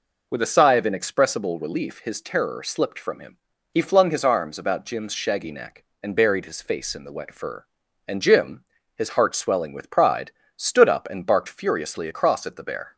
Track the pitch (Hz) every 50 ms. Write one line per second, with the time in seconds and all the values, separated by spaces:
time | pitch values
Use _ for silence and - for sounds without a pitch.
0 | _ _ _ _ _ _ 123 120 113 - - 175 151 139 127 120 107 110 95 90
1 | - - _ - 135 131 - 117 98 92 85 80 78 78 87 - - - - -
2 | - 117 104 - _ - - 175 113 76 60 60 - - - - 147 - - -
3 | - - 71 67 71 58 _ _ _ _ _ _ _ _ _ 170 160 - 190 190
4 | 190 170 139 139 - 131 120 98 82 76 - - 90 98 92 78 - - 120 110
5 | 107 104 - - - 113 101 101 85 80 73 67 60 55 _ - _ _ _ _
6 | - 104 95 98 113 107 98 95 87 - 80 - - - 92 71 - - - 78
7 | 69 71 71 76 73 - - - - 78 58 - _ _ _ _ _ _ _ _
8 | _ - 101 98 - 165 220 123 73 65 85 - _ _ _ _ _ _ _ -
9 | 113 - - - 113 - - - - - 98 90 82 73 69 69 - _ - -
10 | 160 104 64 58 65 - _ _ _ _ _ - - - - 247 240 120 80 -
11 | _ - 98 95 87 98 104 92 - - - - 190 196 135 85 76 - - -
12 | 82 78 - - - 160 127 - - - - - - - 62 50 - - _